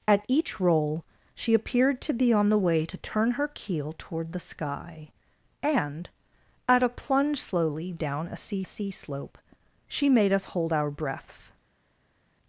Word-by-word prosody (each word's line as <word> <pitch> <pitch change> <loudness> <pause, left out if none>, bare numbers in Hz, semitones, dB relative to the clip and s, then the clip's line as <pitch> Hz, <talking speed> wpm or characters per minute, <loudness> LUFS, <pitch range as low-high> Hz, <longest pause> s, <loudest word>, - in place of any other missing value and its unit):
At 205 -1 +5
each 315 +6 +1
roll 160 -3 +2 0.3
she 230 - 0
appeared 250 +4 +3
to 300 - -1
be 240 -1 +4
on 205 -1 +4
the 215 - +5
way 165 -5 +2
to 185 - -8
turn 220 +5 0
her 290 +3 -2
keel 160 - -4
toward 165 0 -6
the 180 - -4
sky, 155 0 -7 0.5
and, 175 - 0 0.6
at 250 0 +7
a 245 - +4
plunge 275 +3 +1
slowly 165 0 -1
down 155 -1 -3
a - - -8
sea 195 -3 -3
sea 200 +1 -5
slope, 140 -7 -7 0.5
she 285 - +1
made 215 -7 +5
us 195 0 +2
hold 165 -2 -2
our 150 -2 +1
breaths. 145 -1 -7
185 Hz, 160 wpm, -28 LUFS, 160-245 Hz, 0.6 s, at